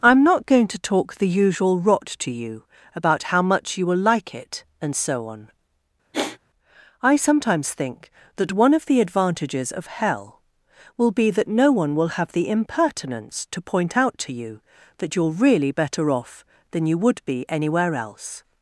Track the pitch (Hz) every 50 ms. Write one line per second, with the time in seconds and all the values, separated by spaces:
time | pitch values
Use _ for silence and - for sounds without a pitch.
0 | - 240 254 269 277 330 359 285 - - 277 247 226 190 - - - - 202 190
1 | - - - - 202 185 175 196 202 196 170 - 190 190 185 180 170 214 202 -
2 | - - - _ - - 120 117 117 113 110 110 _ _ _ _ _ - _ 175
3 | 165 165 156 151 - - 180 180 180 185 196 - - - - 190 180 175 180 180
4 | 196 220 233 220 _ - - 120 - _ - - - _ _ _ - 147 143 -
5 | - - 139 123 113 110 110 107 107 - _ _ _ _ _ _ _ _ _ _
6 | _ _ - 254 294 311 - _ _ _ _ _ _ _ _ - - _ _ _
7 | - 254 294 285 - - 302 294 - 233 180 156 143 - - - 143 131 117 -
8 | - _ _ _ - _ _ - 190 - 190 196 226 269 302 320 - - 277 254
9 | 214 175 - 196 185 180 170 - 165 135 - 135 127 - - 185 - - - -
10 | 220 202 139 101 98 98 - _ _ _ _ _ _ _ _ _ - - _ -
11 | 240 233 185 - 220 220 180 214 - - 214 226 262 294 277 208 160 147 147 151
12 | 165 165 - - 170 - - 170 175 - 214 220 220 - - 302 330 302 - -
13 | - 135 123 113 107 120 - - - _ - 185 - - - 180 180 170 - 247
14 | 262 247 - - - - 131 120 117 110 110 107 _ _ _ _ - _ _ _
15 | 190 156 - 185 165 160 156 180 247 285 247 160 143 139 135 - 156 139 - -
16 | 156 151 135 123 120 - - - _ _ _ _ _ _ - 170 160 156 165 165
17 | 202 247 247 - _ - 135 123 131 - 160 156 156 151 156 170 175 175 160 127
18 | 113 107 101 - - - - - _ _ _ _